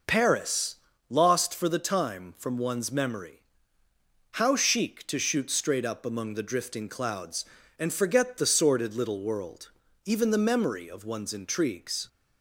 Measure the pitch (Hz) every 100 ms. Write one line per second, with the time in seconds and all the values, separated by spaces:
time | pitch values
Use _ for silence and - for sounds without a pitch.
0 | - 220 233 123 87 - - - _ _
1 | _ 131 175 175 - - 175 170 - 196
2 | 131 95 90 - 131 123 123 120 113 139
3 | 135 110 82 71 _ _ _ _ _ _
4 | _ _ _ - 240 277 - 254 180 -
5 | - 143 - 151 127 - - 135 117 107
6 | 123 117 110 107 104 123 - 117 107 -
7 | 123 98 87 - - - - - 160 -
8 | 190 247 247 - 147 - 156 131 117 110
9 | 113 101 104 104 90 - - _ _ _
10 | - 220 226 214 214 247 180 92 82 95
11 | 107 110 101 104 92 - 147 87 - -
12 | - _ _ _